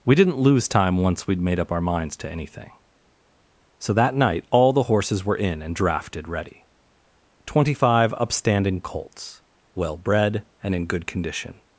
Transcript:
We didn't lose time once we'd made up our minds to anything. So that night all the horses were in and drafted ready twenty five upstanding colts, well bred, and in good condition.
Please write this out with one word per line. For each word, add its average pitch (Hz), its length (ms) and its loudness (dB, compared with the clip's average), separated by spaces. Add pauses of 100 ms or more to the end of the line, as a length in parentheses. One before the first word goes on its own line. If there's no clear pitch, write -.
We 123 120 6
didn't 175 240 4
lose 135 280 4
time 92 300 2
once 92 300 0
we'd 95 140 0
made 90 180 0
up 85 120 -4
our 85 100 -2
minds 85 360 -4
to 80 140 -10
anything. - 400 -14 (1040)
So - 160 -4
that 123 220 2
night 117 340 0
all 127 240 4
the 135 100 2
horses 104 420 0
were 101 100 0
in 87 260 -4
and 80 140 -8
drafted 80 520 -4
ready 80 380 -10 (800)
twenty 147 280 0
five 117 400 2
upstanding 101 680 -2
colts, - 600 -14 (320)
well 78 240 -4
bred, 104 460 0 (180)
and 98 140 -2
in 85 100 -2
good 85 220 -4
condition. - 540 -8 (160)